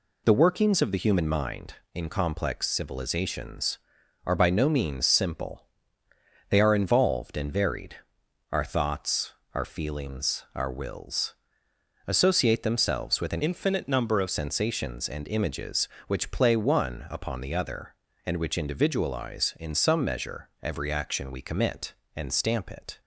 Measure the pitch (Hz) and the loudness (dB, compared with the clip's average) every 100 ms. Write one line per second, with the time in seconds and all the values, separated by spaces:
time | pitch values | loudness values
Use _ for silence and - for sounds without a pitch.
0 | _ _ - 107 175 180 214 196 113 95 | _ _ 4 6 6 6 2 4 2 2
1 | 110 98 78 78 64 50 50 - _ 87 | 4 4 4 0 -2 -6 -12 -16 _ -6
2 | 82 - 85 78 71 65 - - 76 67 | -4 0 0 0 -2 -2 -4 -4 -4 -6
3 | 64 85 92 - 53 50 - - _ _ | -4 -2 -2 -4 -8 -6 -6 -6 _ _
4 | _ _ - 87 90 92 143 147 82 67 | _ _ -2 4 4 6 4 2 0 -2
5 | - - 92 80 50 50 _ _ _ _ | 0 2 0 -2 -6 -8 _ _ _ _
6 | _ _ _ _ _ 101 107 104 95 120 | _ _ _ _ _ 4 6 4 4 4
7 | 110 62 58 76 73 85 95 55 - - | 4 0 -4 -4 -2 0 0 -2 -8 -18
8 | _ _ _ _ _ 76 73 82 73 73 | _ _ _ _ _ -2 0 0 0 -2
9 | - - - _ _ 65 65 - 76 73 | -4 -4 -4 _ _ -6 -6 -4 -4 -4
10 | 69 67 - - - - 65 65 64 50 | -6 -4 -4 -4 -10 -6 -4 -4 -6 -8
11 | 50 - - _ _ _ _ _ _ _ | -8 -6 -6 _ _ _ _ _ _ _
12 | - 98 185 185 120 113 113 117 - 62 | -2 4 4 6 4 4 2 0 0 -2
13 | 57 - 82 85 156 175 196 190 - 135 | -2 -2 -2 0 -2 0 -2 -2 0 0
14 | 113 107 92 - 73 - 110 - 64 58 | 2 0 0 -2 -2 -2 -2 -2 -6 -6
15 | - 71 76 107 90 67 50 - - - | -6 -6 -4 0 0 -2 -4 -4 -4 -8
16 | - 98 - - 123 117 107 156 67 60 | -4 -2 -2 2 4 4 4 2 0 -6
17 | - - - 64 67 85 78 55 - _ | -8 -8 -4 -4 -2 -2 -2 -6 -10 _
18 | _ _ - 87 80 - 73 71 160 135 | _ _ -4 -2 0 -2 -2 0 0 2
19 | 78 60 55 50 - - 80 76 - 165 | -2 -2 -8 -4 -4 -4 -4 0 2 2
20 | 107 64 - 50 - _ 71 71 73 73 | 0 -2 -6 -10 -14 _ -6 -4 -2 -2
21 | 73 - 67 65 - 85 113 - - _ | -4 -6 -6 -8 -4 0 0 -2 -12 _
22 | _ - 71 - 113 117 - - - - | _ -8 -4 -2 0 -2 -4 -12 -14 -18